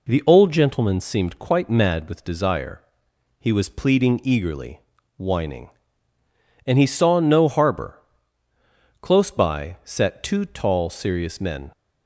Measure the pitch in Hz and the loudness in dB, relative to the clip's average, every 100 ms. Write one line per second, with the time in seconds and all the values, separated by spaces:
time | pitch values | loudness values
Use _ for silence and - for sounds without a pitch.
0 | - 135 - 180 202 156 143 - 110 92 | 0 0 6 6 6 2 0 2 0 0
1 | - 110 90 - - 175 180 117 98 80 | -2 -2 -2 -4 -4 -2 0 2 2 0
2 | 78 85 - 85 95 85 65 - _ _ | -6 -12 -8 -4 -2 -2 -6 -16 _ _
3 | _ _ _ _ 117 104 95 - 135 131 | _ _ _ _ -2 0 -2 -2 0 2
4 | 123 120 131 123 87 71 62 - _ _ | 2 0 0 0 -2 -8 -12 -16 _ _
5 | _ _ 92 90 78 62 - _ _ _ | _ _ -4 -2 -4 -10 -16 _ _ _
6 | _ _ _ _ _ _ - 131 135 - | _ _ _ _ _ _ 0 2 2 2
7 | 170 175 156 151 160 - 147 101 - - | 2 2 4 4 2 2 0 -2 -12 -16
8 | _ _ _ _ _ _ _ _ _ _ | _ _ _ _ _ _ _ _ _ _
9 | - 185 196 - 87 73 73 90 - - | 0 2 2 0 -2 -2 -10 -14 -12 -2
10 | 98 - - 202 202 - 104 92 85 - | -2 -2 -4 -4 -4 -4 -2 0 -2 -6
11 | 104 90 85 - 92 71 69 _ _ _ | -4 -4 -4 -6 -6 -6 -12 _ _ _